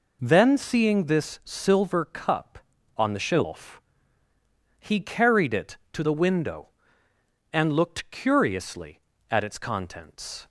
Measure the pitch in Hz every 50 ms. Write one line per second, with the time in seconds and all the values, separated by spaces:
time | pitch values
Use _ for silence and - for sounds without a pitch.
0 | _ _ _ _ 127 120 156 180 226 262 277 269 - - - 233 226 214 208 202
1 | 175 139 156 156 147 - - - _ - - - - - 196 190 202 175 - 175
2 | 151 _ - - - - 151 90 - _ _ - _ _ _ _ _ _ _ -
3 | 110 104 104 98 - - 180 156 101 78 76 - - - - - _ _ _ _
4 | _ _ _ _ _ _ _ _ _ _ _ _ _ _ _ _ - - 214 202
5 | - - - - 233 240 226 208 170 123 107 95 78 - - - _ _ - -
6 | 156 151 151 151 175 185 190 180 151 101 80 76 73 _ _ _ _ _ _ _
7 | _ _ _ _ _ _ _ _ _ _ - 156 156 160 143 151 170 - _ -
8 | - - - - - 262 277 285 220 123 92 92 - - - 90 82 76 78 _
9 | _ _ _ _ _ _ 117 107 101 104 - - - 127 113 95 92 85 - 85
10 | 82 80 _ - - - - - - _